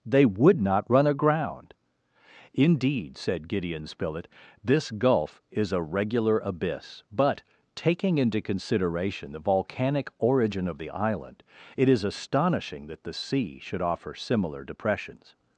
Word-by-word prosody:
They 140 Hz, +1 st, +6 dB
would 130 Hz, -, +6 dB
not 95 Hz, +3 st, +1 dB
run 135 Hz, +4 st, +7 dB
aground!" 150 Hz, +1 st, +1 dB, 0.8 s
"Indeed," 135 Hz, -, +2 dB
said 75 Hz, -, -4 dB
Gideon 85 Hz, -5 st, -5 dB
Spilett, -, -, -7 dB, 0.4 s
"this 140 Hz, +1 st, +2 dB
gulf 105 Hz, -8 st, +1 dB
is 105 Hz, -2 st, -2 dB
a 90 Hz, -, +1 dB
regular 110 Hz, +6 st, +1 dB
abyss, 100 Hz, -4 st, -6 dB
but, -, -, +1 dB, 0.3 s
taking 170 Hz, +1 st, +1 dB
into 115 Hz, -6 st, +2 dB
consideration 90 Hz, -4 st, -2 dB
the 80 Hz, -, -9 dB
volcanic 125 Hz, -, 0 dB
origin 110 Hz, -6 st, +2 dB
of 85 Hz, -4 st, -6 dB
the 80 Hz, 0 st, -9 dB
island, 105 Hz, 0 st, -4 dB, 0.3 s
it 130 Hz, -1 st, +4 dB
is 125 Hz, -6 st, +5 dB
astonishing 75 Hz, -6 st, -1 dB
that -, -, -14 dB
the -, -, -9 dB
sea 130 Hz, -, -3 dB
should 90 Hz, -, -7 dB
offer 85 Hz, -1 st, -3 dB
similar 75 Hz, -9 st, -2 dB
depressions." -, -, -5 dB
105 Hz, 135 wpm, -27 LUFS, 90-135 Hz, 0.8 s, run